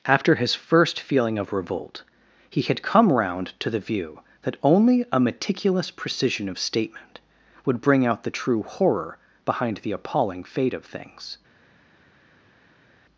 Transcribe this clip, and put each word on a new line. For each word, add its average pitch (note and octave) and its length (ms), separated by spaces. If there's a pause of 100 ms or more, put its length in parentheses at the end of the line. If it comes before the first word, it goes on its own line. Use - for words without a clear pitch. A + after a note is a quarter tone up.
After C#3 280
his D#3 220
first - 440
feeling A#2 380
of G2+ 160
revolt F2+ 500 (460)
he D3 140
had B2 180
come G#3+ 300
round F#2 480
to - 100
the A2 100
view F2+ 420 (200)
that - 220
only A3+ 480
a C3 80
meticulous F#3 720
precision - 580
of F2+ 80
statement - 640 (460)
would B2 160
bring C#3 220
out A#2 200
the A2+ 80
true A2+ 320
horror G2+ 560 (260)
behind A#2 320
the A2 140
appalling F#2+ 520
fate C3 300
of E2+ 100
things. - 540 (1800)